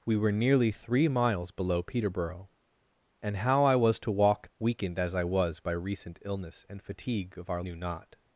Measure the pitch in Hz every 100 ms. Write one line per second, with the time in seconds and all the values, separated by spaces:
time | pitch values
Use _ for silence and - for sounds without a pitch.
0 | - 110 107 104 123 135 117 107 - 127
1 | 160 127 120 95 87 - 92 87 - 123
2 | 104 92 82 87 98 _ _ _ _ _
3 | _ _ 107 101 120 139 139 131 117 113
4 | - 98 101 104 - _ 113 120 95 87
5 | 90 92 87 95 87 82 90 85 95 101
6 | 87 85 101 98 85 - - 101 - 98
7 | - 110 92 92 90 87 92 85 87 85
8 | - - _